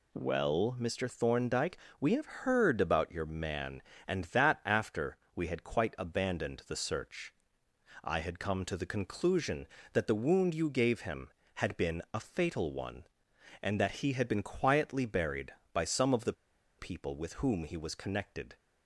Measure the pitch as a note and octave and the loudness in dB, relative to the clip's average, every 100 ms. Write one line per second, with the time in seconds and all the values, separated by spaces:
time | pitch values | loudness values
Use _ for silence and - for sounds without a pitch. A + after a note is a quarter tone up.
0 | _ - C2 C2+ C#2+ D#2 A2 B2 A#2 - | _ -6 -2 0 2 2 0 -2 -4 -4
1 | B2 - A#2 A#2+ B2 B2 C#3+ - - - | -6 0 2 2 2 0 -2 -6 -20 -2
2 | C#3+ C4 D#4 - C4 B3+ G#3 A2 F2 E2 | 0 2 -2 -6 0 4 4 4 4 4
3 | D#2 E2 D#2 D#2+ D#2+ D2 C2+ C2+ - - | 2 -4 -4 -4 -2 -2 -6 -8 -14 -16
4 | - F#2+ F2+ A#2+ D3 - - G#2+ G#2+ - | -4 -4 2 4 4 2 2 2 2 -4
5 | C#2 - _ - F2+ E2+ - - A2+ - | -4 -6 _ -4 -2 -4 -2 0 0 -2
6 | F#2 G2 F#2+ E2+ D2 C#2 - D#2 - D2 | -4 0 0 0 -4 -8 -8 -6 -2 -4
7 | B1 - - _ _ _ _ _ _ - | -6 -14 -16 _ _ _ _ _ _ -12
8 | - E2 E2 F2 G#2 F#2 F2+ F2+ F2+ G#2+ | -4 -4 -4 -4 -2 -2 -2 -4 -2 -4
9 | F#2+ - F3 F#3 C#3 D2+ C2+ - - A2+ | -4 0 2 2 0 -4 -6 -18 0 0
10 | A2 G#2+ B2+ F#3+ F#3 D#3 D#3+ C3 A#2 A#2 | 2 0 4 4 4 2 0 2 2 2
11 | - C#2 C2 _ _ - A2 - F2 E2 | -2 -8 -10 _ _ -4 -4 2 0 0
12 | - A2 - - E3+ B2 D#2+ C2+ B1 A#1+ | -4 -8 -6 -2 0 0 -2 -2 -6 -10
13 | - _ _ _ - - G2 G#2 G2 - | -18 _ _ _ -20 -6 -2 2 0 0
14 | C#3+ C3 A#2+ G#2 - - C3 C#3+ - C3+ | -2 0 0 0 -2 0 4 4 2 -2
15 | B2 F#2+ D#2 C#2 C#2 - _ F2 E2 - | 0 0 0 -4 -10 -16 _ -2 -2 2
16 | C3 B2 G#2+ - _ _ _ _ - F2 | 4 4 0 -4 _ _ _ _ -10 -8
17 | C#2+ C#2+ E2 - C#3 F#2+ D#2 F2 D#2 - | -6 -6 -6 -2 0 0 -2 -6 -6 -6
18 | G2+ G2+ - - B1+ - _ _ | -4 -4 -4 -10 -10 -16 _ _